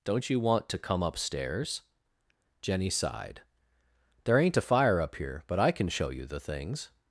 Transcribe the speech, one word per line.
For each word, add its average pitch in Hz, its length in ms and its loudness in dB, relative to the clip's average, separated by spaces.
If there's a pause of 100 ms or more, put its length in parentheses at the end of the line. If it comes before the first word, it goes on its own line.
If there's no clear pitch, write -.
"Don't 110 260 -2
you 131 100 2
want 113 300 2
to 98 80 -4
come 90 260 0
upstairs?" 80 760 -4 (800)
Jenny 95 280 0
sighed. 57 520 -4 (840)
"There 117 140 4
ain't 175 200 4
a 113 40 4
fire 120 400 4
up 76 140 -4
here 67 320 -8
but 85 120 0
I 131 120 6
can 98 180 -2
show - 200 -2
you 65 160 -8
the 71 140 -8
things." 76 520 -8 (180)